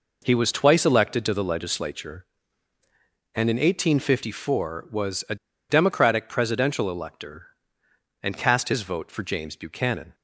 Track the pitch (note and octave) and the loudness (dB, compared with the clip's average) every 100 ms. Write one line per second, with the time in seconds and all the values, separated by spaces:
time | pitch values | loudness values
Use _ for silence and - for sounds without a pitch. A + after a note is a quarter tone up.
0 | _ _ - A#2+ A#2+ - C#3+ E3 D#3 B2 | _ _ 0 2 2 4 4 6 6 4
1 | G#2 B2 A2 G2+ F#2 E2 E2+ - D#2+ - | 4 0 -2 -2 -2 -2 -4 -6 -6 -8
2 | D#2 E2 _ _ _ _ _ _ _ _ | -12 -16 _ _ _ _ _ _ _ _
3 | _ _ _ A2+ A2+ A2+ D#3 G3 E3 C#3+ | _ _ _ -2 0 2 2 2 2 2
4 | - B2+ A2+ - - B2+ D#2+ E2 - G#2+ | 2 0 0 -8 -2 -2 -2 -8 -6 -4
5 | G2+ F#2 - G#2+ _ _ _ D3 F#3 - | -4 -4 -8 -10 _ _ _ 4 4 4
6 | B2 A2 - - A2+ A2+ C3+ - G2+ F2 | 4 4 -2 -2 0 0 0 0 -4 -4
7 | D#2 _ - D2+ - _ _ _ _ _ | -8 _ -16 -16 -20 _ _ _ _ _
8 | _ _ G2 G2 C3+ B2 - B2+ F#2+ F2 | _ _ -8 -2 2 2 0 -4 -4 -8
9 | - - F#2+ E2+ D#2 - D#2+ - B2 F#2+ | -6 -10 -6 -6 -8 -12 -14 -4 -2 -2
10 | C#2+ _ | -8 _